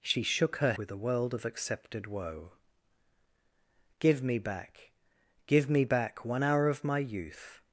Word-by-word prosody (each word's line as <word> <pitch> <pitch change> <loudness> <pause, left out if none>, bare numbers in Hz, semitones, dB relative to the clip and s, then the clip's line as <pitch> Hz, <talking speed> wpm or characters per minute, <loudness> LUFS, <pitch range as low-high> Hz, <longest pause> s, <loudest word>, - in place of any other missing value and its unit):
She - - +1
shook - - +2
her - - +3
with 105 -2 -9
a 100 - -8
world 120 +3 -1
of 115 -2 -5
accepted 115 -2 -6
woe. 85 -7 -9 1.5
"'Give 155 -4 +4
me 120 -2 0
back, - - -9 0.6
give 145 -1 +5
me 145 -2 +5
back 120 -2 -1
one 125 +3 -1
hour 145 +1 +4
of 145 +1 -3
my 145 0 +1
youth'! 100 - -8
125 Hz, 155 wpm, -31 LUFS, 105-145 Hz, 1.5 s, give